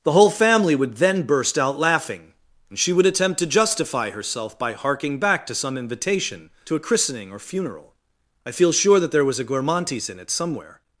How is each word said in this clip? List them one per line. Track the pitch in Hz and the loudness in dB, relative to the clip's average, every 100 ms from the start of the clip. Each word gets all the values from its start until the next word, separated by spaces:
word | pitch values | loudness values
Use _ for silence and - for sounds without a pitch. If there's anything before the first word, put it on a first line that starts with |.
The | - | 4
whole | 165 208 | 6 6
family | - 226 226 185 | 6 4 4 4
would | 139 135 110 | 2 0 2
then | 180 190 | 2 2
burst | 135 139 120 151 | 0 0 0 0
out | 135 139 | -2 0
laughing; | 160 160 - 92 82 _ _ _ _ | 2 2 -2 -12 -14 _ _ _ _
and | 101 | -4
she | 170 | 0
would | 180 | 4
attempt | 185 180 190 180 | 2 2 -2 -2
to | |
justify | 170 190 220 - 156 127 107 | 0 2 2 0 -4 -4 -4
herself | 104 101 120 110 - | -6 -8 -8 -8 -6
by | 120 | -6
harking | 107 139 139 147 139 | -4 -4 -2 -4 -2
back | 202 180 | 0 0
to | - | -2
some | 120 135 131 | -6 -6 -6
invitation | 120 117 190 196 - 90 78 _ | -8 -6 -2 -2 -4 -10 -20 _
to | - | -6
a | 156 | -6
christening | - 233 - 120 95 | 0 0 0 -4 -12
or | 101 | -14
funeral: | - 185 165 80 73 _ _ _ _ _ | -8 -6 -6 -8 -18 _ _ _ _ _
"I | 123 | -12
feel | - 175 | 2 2
sure | 151 185 196 | 4 4 4
that | 165 | 4
there | 151 | 2
was | 139 123 | 2 0
a | |
Guermantes | 120 135 139 175 170 120 - | -4 -2 0 -2 -2 -6 -8
in | 92 | -12
it | 92 | -8
somewhere." | - 170 123 78 78 _ _ | -6 -4 -6 -10 -20 _ _